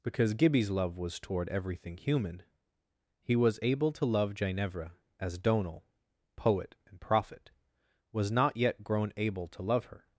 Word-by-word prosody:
Because 115 -4 +1
Gibbie's 125 -5 +5
love 90 -2 -1
was 90 -1 -5
toward 90 -3 -4
everything 90 -2 -5
human, 100 - -1 0.8
he 120 - +1
was 115 -2 +4
able 135 +6 +2
to 150 -1 -1
love 105 -3 +2
Ginevra 95 -4 -3 0.3
as 90 -2 -5
Donal, 95 -5 0 0.5
poet - - +1
and - - -23
prophet, - - 0 0.6
was 105 -1 -1
not 130 +3 +4
yet 120 -3 +1
grown 105 0 -1
able 100 -4 -2
to - - -13
love - - +1
her. - - -20
105 Hz, 155 wpm, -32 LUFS, 90-115 Hz, 0.8 s, Gibbie's